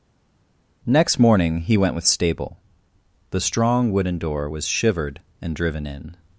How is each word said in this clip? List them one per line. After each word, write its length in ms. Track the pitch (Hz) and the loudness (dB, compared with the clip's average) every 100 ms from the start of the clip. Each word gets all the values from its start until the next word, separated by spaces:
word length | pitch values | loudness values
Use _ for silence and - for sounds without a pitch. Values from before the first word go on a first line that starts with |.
| _ _ _ _ _ _ _ _ | _ _ _ _ _ _ _ _
Next 320 | - 143 165 - | 0 2 2 4
morning 440 | 117 104 82 82 | 6 6 2 0
he 160 | 85 107 | 2 2
went 180 | 95 | 2
with 100 | 71 | 0
stable. 520 | - - 87 80 - - _ _ _ _ _ _ _ | -2 0 0 0 -6 -10 _ _ _ _ _ _ _
The 80 | 95 | -4
strong 540 | - - 117 123 123 | -2 0 0 2 2
wooden 260 | 98 90 87 | 0 0 -2
door 300 | 82 73 73 | -2 -4 -4
was 180 | 78 - | -6 -6
shivered 540 | - 113 85 73 69 _ _ | 0 0 0 -4 -8 _ _
and 120 | 85 | -8
driven 320 | 78 82 76 73 | -2 -2 -2 -8
in. 300 | 69 80 82 _ | -10 -14 -18 _